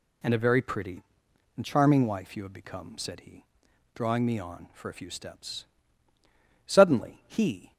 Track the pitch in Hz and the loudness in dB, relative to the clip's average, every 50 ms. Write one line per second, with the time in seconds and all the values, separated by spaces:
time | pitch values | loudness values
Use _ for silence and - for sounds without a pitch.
0 | _ _ _ _ - - 120 113 113 120 120 127 127 - - 110 90 95 90 92 | _ _ _ _ -4 -2 -2 0 2 2 2 2 0 -2 -8 -8 -8 -8 -12 -14
1 | _ _ _ _ _ _ _ _ _ _ _ - 110 - - 147 143 143 147 139 | _ _ _ _ _ _ _ _ _ _ _ -12 -12 0 2 4 6 6 6 4
2 | 127 110 101 95 92 - - 107 98 95 98 101 - - - 92 85 87 - - | 4 2 -2 -6 -8 -10 -12 -12 -12 -12 -14 -16 -16 -14 -14 -14 -14 -14 -14 -12
3 | - - 90 87 - 92 92 90 _ _ _ _ _ _ _ _ _ _ _ - | -12 -12 -12 -14 -18 -20 -20 -20 _ _ _ _ _ _ _ _ _ _ _ -4
4 | 120 113 117 120 120 120 117 107 90 87 87 80 76 82 _ - - 95 - - | -2 -2 0 0 0 0 -2 -4 -6 -10 -14 -16 -18 -20 _ -14 -14 -12 -12 -12
5 | - 87 - - - 90 - _ - - - - - _ _ _ _ _ _ _ | -14 -14 -14 -14 -14 -16 -18 _ -16 -14 -14 -14 -14 _ _ _ _ _ _ _
6 | _ _ _ _ _ _ _ _ _ _ _ _ _ - - 190 196 180 139 107 | _ _ _ _ _ _ _ _ _ _ _ _ _ 4 8 8 8 8 6 0
7 | - - - _ _ _ - - 220 160 104 90 - - _ | 0 -6 -18 _ _ _ -2 0 0 0 -2 -6 -14 -20 _